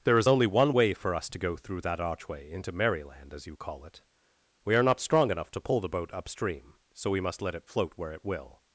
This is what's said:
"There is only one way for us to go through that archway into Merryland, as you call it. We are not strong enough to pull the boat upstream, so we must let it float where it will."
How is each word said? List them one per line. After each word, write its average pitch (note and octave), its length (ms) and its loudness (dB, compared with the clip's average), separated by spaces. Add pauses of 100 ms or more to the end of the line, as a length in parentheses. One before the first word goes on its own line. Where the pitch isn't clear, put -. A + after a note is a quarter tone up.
"There A#2 140 6
is A2 120 6
only C3 200 6
one B2+ 260 4
way A#2 220 4
for F2 220 -2
us - 160 -6
to - 80 -10
go F2 180 -2
through F2+ 240 -8
that E2+ 180 -4
archway D#2+ 520 -6
into F#2+ 200 -8
Merryland, C#2+ 600 -4
as D2 140 -14
you D#2 100 -16
call C#2+ 280 -10
it. - 180 -20 (600)
We G#2+ 120 2
are B2 80 6
not C3 160 2
strong D3+ 320 2
enough E2 200 -4
to - 100 -8
pull C3 200 0
the F#2 80 -6
boat E2+ 240 -4
upstream, F2+ 640 -8 (180)
so - 160 -6
we G2 120 0
must F2+ 200 -4
let F2+ 140 -4
it E2 140 -14
float F#2+ 280 -2
where D#2+ 160 -8
it D#2+ 120 -14
will." D#2+ 380 -8 (140)